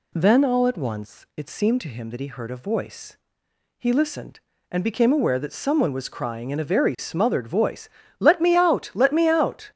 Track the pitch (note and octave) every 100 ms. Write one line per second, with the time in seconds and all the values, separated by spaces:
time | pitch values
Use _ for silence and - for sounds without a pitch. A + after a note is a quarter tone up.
0 | _ E3 F#3 B3+ C#4 B3 B3 B3 B2+ G#2+
1 | G#2 - _ - D3 - G#3+ B3 D#3 A#2
2 | A2+ A#2 C#3 B2+ A2+ B2 D#3+ A3 G#2+ -
3 | - - _ _ _ _ _ _ A#3+ B3
4 | D4+ - B2 - _ _ _ F3+ F#3+ A3+
5 | A#3+ D4+ F3 B2+ C#3 - - D#4 F3 C3
6 | - - B2 A2+ B2 D3 C#3+ G3+ C4 B2
7 | - E3 G3 D#3 A#2 F3+ G3 - - -
8 | _ _ A#3 - F4 F4 F4+ A3+ - F#3+
9 | C4+ D4+ E4 E4 F#3+ - -